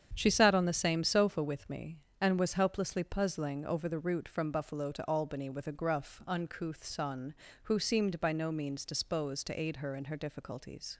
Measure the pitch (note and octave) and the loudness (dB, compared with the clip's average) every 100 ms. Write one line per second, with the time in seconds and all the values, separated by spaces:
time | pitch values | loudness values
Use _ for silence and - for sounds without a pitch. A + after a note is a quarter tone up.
0 | - - G#3+ - G#3+ F#3+ F3 E3+ E3+ E3 | -8 2 4 8 8 8 4 2 2 2
1 | E3 G#3 G#3 E3+ D3 C#3+ - C3+ D3+ D#3+ | 4 6 4 2 -2 -4 -6 -8 -8 -12
2 | - _ G3 F#3 F3+ F#3 F#3+ F#3+ F#3 F#3 | -18 _ 2 4 2 4 2 2 -2 -2
3 | E3+ G3 G3 E3 D3 C#3 D3+ E3 E3 D#3+ | -2 0 0 0 -2 -2 -2 -2 -2 -2
4 | E3+ E3+ - - D#3 D3+ - D3 C#3+ - | 0 -2 -2 -2 0 -2 -4 -4 -4 -4
5 | - D#3 D3+ C#3 C3+ C3+ D#3 D3 E3 D3+ | 0 0 0 -4 -4 -4 -6 -2 0 0
6 | - - - F3 E3+ - E3 D#3 - - | -4 -14 -4 -4 -4 -4 -6 -6 -8 -4
7 | D3 C3 C3 - - - - G#3+ - A3 | -4 -4 -8 -10 -20 -20 0 0 4 2
8 | G3+ E3 E3 D#3+ D#3+ D#3 C#3+ C#3 - D3+ | 2 2 0 2 0 -2 -2 -4 -4 -4
9 | - E3 D3 C#3 - - D#3+ D3 C#3+ C3+ | 0 0 0 -4 -4 -2 -2 -2 -6 -4
10 | C#3 D3+ D3+ - - B2+ - C#3 - | -6 -4 -6 -8 -10 -10 -10 -12 -10